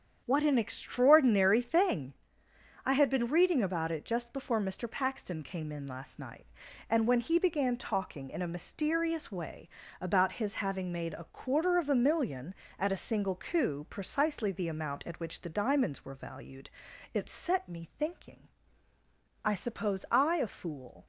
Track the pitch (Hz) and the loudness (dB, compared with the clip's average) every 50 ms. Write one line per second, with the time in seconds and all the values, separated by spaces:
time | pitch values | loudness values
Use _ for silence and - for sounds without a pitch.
0 | _ _ _ _ _ - 262 294 285 302 277 240 214 - - - - - - - | _ _ _ _ _ 0 2 2 4 4 4 4 2 0 -4 -6 -6 -6 0 4
1 | 247 269 302 320 262 247 214 196 190 190 208 247 240 - - 330 403 381 214 160 | 8 8 8 8 8 6 4 6 6 4 4 2 2 2 4 4 4 4 2 -2
2 | 135 135 - _ _ _ _ _ _ _ _ - - - - - - 247 269 254 | -4 -8 -12 _ _ _ _ _ _ _ _ -20 -20 -20 -20 -6 -2 0 4 4
3 | 285 233 262 247 240 233 277 339 359 359 349 262 208 175 190 165 165 160 165 151 | 4 4 4 0 0 2 4 4 4 4 4 2 2 2 0 -2 -2 -2 -2 -4
4 | - - 226 240 - - - 277 - - 240 214 202 190 - - 247 226 - - | -2 -2 -2 -2 -2 -4 -8 -8 -2 0 0 0 0 -2 -2 -4 -6 -6 -4 -2
5 | 277 262 269 - - - 180 160 151 - - 170 156 151 151 147 139 139 127 131 | -2 -2 -2 -4 -6 -6 -6 -6 -6 -6 -6 -6 -4 -4 -6 -6 -6 -6 -8 -8
6 | 139 - - - 139 120 - - - - - - - - - - - - - 226 | -10 -12 -10 -10 -10 -10 -12 -16 -20 -20 -20 -20 -20 -20 -18 -20 -4 0 0 2
7 | 220 226 247 240 240 - 330 339 370 349 - 302 269 254 240 247 - - 226 196 | 4 4 2 2 2 2 2 4 4 2 2 2 0 0 0 -2 -4 -2 -2 -2
8 | 180 - - 147 135 135 - 170 185 170 165 170 - - - - 302 302 330 330 | -2 -2 -8 -8 -8 -6 -4 -4 -2 -2 -4 -4 -6 -8 -4 -2 0 0 2 2
9 | 330 330 330 320 - - 214 180 160 - - - - - - - - - - - | 0 0 -2 -2 -4 -6 -4 -4 -4 -6 -8 -12 -16 -20 -20 -20 -20 -20 -12 -8
10 | 180 175 202 190 185 185 - - 226 208 - - 208 196 190 190 185 180 175 170 | -2 2 4 4 4 4 2 -2 -2 -2 -2 -2 -2 -2 -2 -2 -2 -2 -2 -2
11 | 170 165 160 - 160 - - - - 254 262 311 311 370 349 359 302 269 277 247 | -2 -4 -4 -6 -10 -12 -14 -10 -2 0 2 2 4 4 2 2 2 4 2 4
12 | 240 277 330 330 269 165 139 127 127 170 - - - - - - 196 202 190 185 | 4 4 4 2 0 -2 -2 -6 -8 -10 -12 -12 -18 -20 -6 -2 0 0 0 -2
13 | - - 226 208 202 196 185 - - - - 339 277 170 139 143 151 - - - | -2 -2 0 0 0 0 -2 -4 -6 -2 0 2 2 2 0 -4 -8 -8 -10 -8
14 | 185 - - - 294 320 - - 226 196 185 - 180 165 156 156 156 147 143 143 | -6 -4 0 2 2 2 0 -2 -2 -2 -2 -2 -4 -4 -2 -4 -4 -4 -6 -6
15 | - 165 165 - 170 165 - - - 170 160 208 202 240 285 294 247 165 139 - | -8 -10 -6 -6 -6 -6 -6 -8 -10 -4 -2 -2 0 2 2 2 2 0 -2 -6
16 | - 139 139 - - - 135 135 123 135 135 135 135 - - - - - - - | -10 -12 -10 -10 -10 -10 -10 -10 -12 -12 -12 -14 -14 -16 -18 -20 -20 -20 -20 -20
17 | - - - 202 185 - - - - - 370 359 - - 170 165 165 - _ _ | -20 -4 -4 -4 -4 -2 -8 -6 0 0 0 0 0 -6 -8 -8 -8 -12 _ _
18 | 294 330 359 _ - - - - 147 - _ _ _ _ _ _ _ _ _ _ | -2 -2 -2 _ -18 -20 -20 -20 -20 -20 _ _ _ _ _ _ _ _ _ _
19 | _ _ _ _ _ _ _ _ - 214 214 - - 233 - - 208 208 196 190 | _ _ _ _ _ _ _ _ -2 -2 -2 -2 -4 -6 -6 -2 -2 -2 -2 -2
20 | - - - 254 285 311 349 349 254 - - - - 170 151 135 127 - - - | -2 0 2 2 4 2 2 0 -2 -4 -6 -6 -6 -6 -6 -6 -12 -14 -16 -18
21 | - | -20